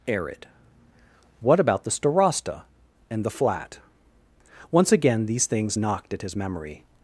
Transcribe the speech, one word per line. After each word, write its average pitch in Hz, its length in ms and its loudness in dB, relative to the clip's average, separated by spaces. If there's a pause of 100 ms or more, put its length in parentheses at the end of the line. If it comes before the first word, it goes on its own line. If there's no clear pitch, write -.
Arid 90 400 -6 (920)
what 139 180 6
about 117 240 2
the 107 80 -6
starosta 147 680 0 (480)
and 110 140 -6
the 104 80 -2
flat? - 480 -4 (920)
Once 180 200 4
again 123 360 2
these 117 180 0
things 107 320 -2
knocked 104 380 -4
at 95 80 -8
his 95 160 -8
memory. 85 480 -8 (180)